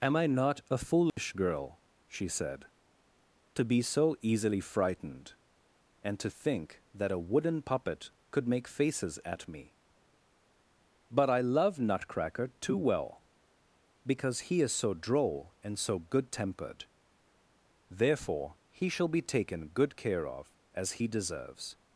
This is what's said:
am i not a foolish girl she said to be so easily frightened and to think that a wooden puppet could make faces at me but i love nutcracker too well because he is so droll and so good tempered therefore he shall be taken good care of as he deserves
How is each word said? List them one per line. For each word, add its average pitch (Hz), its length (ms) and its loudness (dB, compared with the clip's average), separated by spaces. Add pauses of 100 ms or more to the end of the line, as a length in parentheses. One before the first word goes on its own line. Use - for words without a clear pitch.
am 139 120 2
i 165 100 2
not 135 360 2 (100)
a 131 80 0
foolish - 540 0
girl 80 500 -2 (260)
she - 180 -6
said 71 420 -6 (840)
to 131 120 2
be 120 160 4
so 156 400 2
easily 107 400 2
frightened 82 720 -2 (680)
and 104 180 -4
to 107 100 -2
think 98 520 -4 (120)
that 98 180 -2
a 90 80 0
wooden 151 420 0
puppet - 480 -4 (220)
could 127 160 0
make 123 180 0
faces 143 600 -2
at 85 200 -8
me 78 300 -14 (1400)
but 131 180 4
i 127 120 4
love 151 380 2
nutcracker 101 680 0 (140)
too - 160 0
well 98 500 0 (800)
because 131 420 -2
he 180 140 4
is 127 100 4
so 104 220 0
droll 85 680 0
and 104 160 -6
so 98 220 0
good 127 320 -2
tempered - 540 -6 (1040)
therefore 92 680 0 (140)
he - 180 -2
shall 175 220 0
be 160 120 2
taken 87 460 -2
good 135 300 0
care 90 280 -2
of 65 280 -10 (200)
as 95 300 -4
he 117 60 0
deserves 85 680 -6 (200)